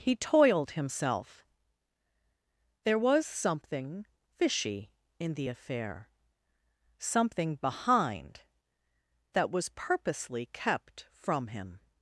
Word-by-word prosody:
He 255 -1 +3
toiled 245 - +6
himself 140 -5 -3 1.4
there 220 0 +5
was 275 +7 +4
something 155 +5 -4 0.3
"fishy" 105 - 0 0.3
in 165 -1 -4
the 140 -3 -4
affair 115 -4 -7 0.9
something 185 -9 +1
behind, 135 - +1 0.9
that - - +3
was 180 -1 -1
purposely 155 - -3
kept - - -3
from 125 -4 -3
him. 95 -4 -11
155 Hz, 90 wpm, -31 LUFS, -, 1.4 s, toiled